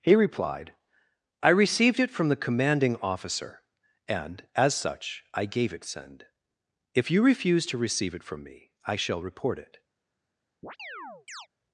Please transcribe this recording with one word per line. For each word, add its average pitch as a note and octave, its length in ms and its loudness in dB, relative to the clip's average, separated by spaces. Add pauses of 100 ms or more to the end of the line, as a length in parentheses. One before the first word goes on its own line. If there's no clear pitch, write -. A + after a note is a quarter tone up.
He F3 140 8
replied: E2 580 0 (680)
I D3+ 60 6
received G#3 500 4
it B3+ 120 0
from D#3+ 180 0
the C#3 80 2
Commanding C3 640 0
Officer, F#2 580 -6 (460)
and, F2 360 -6 (120)
as C3+ 200 4
such, - 480 -8 (100)
I G#2 120 -2
gave G#2 280 -2
it; D#2+ 100 -14
send, C#2 420 -14 (680)
if B2+ 160 0
you F#3 120 4
refuse F3+ 460 4
to B2+ 100 -4
receive G#2 360 -2
it E2 100 -12
from D2 200 -10
me;, C2+ 280 -20 (140)
I G#2 100 -2
shall F#2 260 -4
report F#2 360 -4
it.' - 200 -18 (2000)